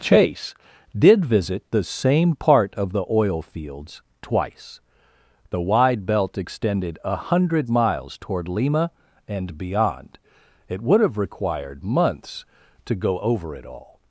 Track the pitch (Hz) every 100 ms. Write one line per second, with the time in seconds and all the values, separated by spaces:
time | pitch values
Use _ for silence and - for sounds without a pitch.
0 | - 214 90 - - - _ _ _ 104
1 | 151 220 147 110 87 95 _ 110 92 -
2 | 131 147 175 160 - 135 101 - 98 98
3 | 92 110 104 82 - 82 76 69 80 -
4 | _ _ - 110 71 - - - _ _
5 | _ _ _ _ _ 90 87 110 131 117
6 | 92 107 95 - 90 - 107 101 90 80
7 | 101 98 - 180 180 165 120 120 113 78
8 | 65 - - 92 85 92 135 151 170 _
9 | _ _ - 101 92 78 92 98 107 65
10 | - - _ _ _ _ _ 95 117 214
11 | 196 104 98 - 95 76 69 71 87 143
12 | 170 78 - - - _ _ _ - 101
13 | 98 92 107 113 82 69 64 62 - -
14 | _